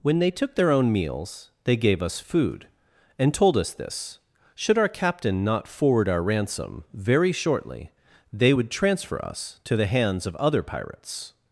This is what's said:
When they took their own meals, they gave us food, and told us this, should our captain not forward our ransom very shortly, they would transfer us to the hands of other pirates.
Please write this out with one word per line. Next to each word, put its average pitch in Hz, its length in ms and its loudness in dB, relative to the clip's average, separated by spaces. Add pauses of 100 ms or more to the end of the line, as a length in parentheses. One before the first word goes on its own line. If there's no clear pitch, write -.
When 156 180 2
they 180 120 2
took 277 260 -4
their 175 160 4
own 131 200 4
meals, 80 600 -4 (140)
they 123 100 4
gave 104 260 2
us 87 180 -4
food, 107 480 -2 (500)
and 139 160 2
told 185 240 4
us 85 160 -2
this, - 460 -12 (360)
should - 220 2
our 208 120 2
captain 120 540 -2
not 107 240 -2
forward 117 420 2
our 87 140 0
ransom 92 720 -4
very 127 380 2
shortly, 117 600 -4 (400)
they 123 220 4
would 120 180 2
transfer - 540 -2
us - 400 -12
to - 120 0
the 107 100 2
hands 101 400 0
of 85 100 -6
other 143 260 0
pirates. - 720 -12 (180)